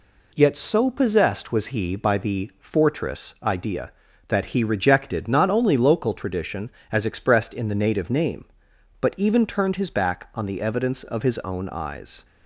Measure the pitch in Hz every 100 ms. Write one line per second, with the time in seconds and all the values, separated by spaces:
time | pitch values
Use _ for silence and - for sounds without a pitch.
0 | _ _ _ - 143 - - 214 262 -
1 | 247 208 151 98 - 113 - 120 90 98
2 | 107 101 101 98 92 _ - 156 156 151
3 | 67 65 - - 110 92 107 82 62 _
4 | _ _ - 101 - 120 110 104 135 135
5 | - 82 90 135 185 214 240 135 127 165
6 | 117 - 101 90 78 95 107 - - 110
7 | 107 - - 113 - - 110 104 104 104
8 | 90 131 156 78 - _ _ _ _ _
9 | 127 - 208 233 220 - 190 185 190 -
10 | 90 90 - - 101 98 110 117 127 131
11 | - 113 131 113 92 92 95 85 73 67
12 | 50 - - _